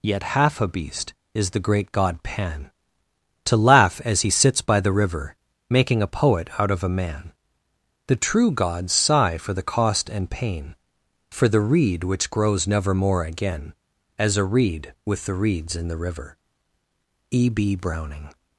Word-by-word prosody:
Yet 100 -1 -2
half 145 +1 +2
a 105 - 0
beast 85 -5 -7 0.2
is 105 -4 -1
the 105 - -2
great 105 0 -1
god 95 -4 -1
Pan, 80 -9 -7 0.7
To - - +3
laugh 130 +5 +7
as 105 -7 +2
he 105 - -1
sits 130 +5 +5
by 105 -3 +3
the 100 0 0
river, 90 -7 -2 0.3
Making 125 -2 +3
a 100 - 0
poet 105 - +1
out 105 -1 +1
of 95 -1 -2
a 90 -1 -2
man: 85 -2 -7 0.7
The 130 - +3
true 225 - +2
gods 85 +1 -3
sigh 140 - +4
for 90 +5 -7
the 95 - -5
cost 110 +1 0
and 95 -4 -7
pain, 85 - -7 0.5
For 125 - +2
the 110 -1 +3
reed 105 - +1
which 95 +1 -2
grows 105 -4 0
nevermore 95 -2 0
again 80 -2 -7 0.5
As 105 -1 +1
a 100 - +2
reed 95 - -1
with 100 -2 -4
the 100 - -3
reeds 90 -4 -2
in 85 0 -7
the 85 -1 -6
river." 85 0 -9 0.9
E 125 0 +2
B 105 -4 -1
Browning. 80 -4 -8
100 Hz, 170 wpm, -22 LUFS, 85-110 Hz, 0.9 s, laugh